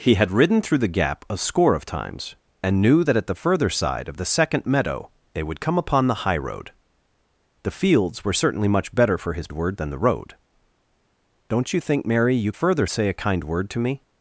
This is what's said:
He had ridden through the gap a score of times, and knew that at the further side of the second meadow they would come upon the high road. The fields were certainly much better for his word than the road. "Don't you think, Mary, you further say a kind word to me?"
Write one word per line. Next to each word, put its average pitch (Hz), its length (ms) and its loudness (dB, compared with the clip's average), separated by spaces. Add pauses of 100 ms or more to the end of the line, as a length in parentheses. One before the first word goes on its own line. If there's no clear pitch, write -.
He 120 140 6
had 92 160 2
ridden 170 320 4
through 147 160 0
the 95 180 -2
gap 71 320 -2
a 101 80 -6
score 165 380 2
of 78 100 -8
times, 50 500 -10 (280)
and 95 180 2
knew 143 220 6
that 143 140 2
at 104 100 -2
the 92 80 -4
further 160 340 0
side 65 400 -4
of 73 80 -12
the - 80 -4
second - 400 0
meadow 120 460 -2 (240)
they 80 80 -4
would 78 160 -6
come 170 180 -2
upon 139 300 0
the 120 180 -2
high 90 140 0
road. 57 320 -10 (920)
The - 80 -4
fields 117 560 2
were 101 160 0
certainly 107 260 0
much 101 280 0
better 107 240 2
for 85 140 -6
his 78 180 -8
word 85 260 -4
than 76 160 -6
the 69 80 -8
road. 95 380 -2 (1120)
"Don't 120 260 -2
you 175 60 2
think, - 260 -2
Mary, 117 300 2
you 107 160 0
further 160 380 0
say 104 200 0
a - 140 -6
kind 92 200 0
word 85 260 -2
to 117 100 -4
me?" 127 220 -2 (180)